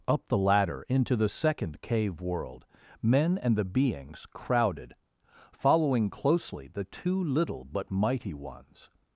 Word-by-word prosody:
Up - - +1
the - - +2
ladder 100 -2 +2
into 130 0 +2
the 110 -2 +2
second 150 - -2
cave 105 -7 -2
world, 90 -8 -6 0.4
men 145 +10 +3
and 120 - +1
the 105 -1 0
beings 90 - -2
crowded, 115 - -1 0.6
following 135 -7 +3
closely 140 - -1
the 100 +8 -6
Two 180 - -3
Little 150 - -1
but 95 +10 -6
Mighty 105 +1 -1
Ones. 70 -1 -14
110 Hz, 140 wpm, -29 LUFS, 95-135 Hz, 0.6 s, men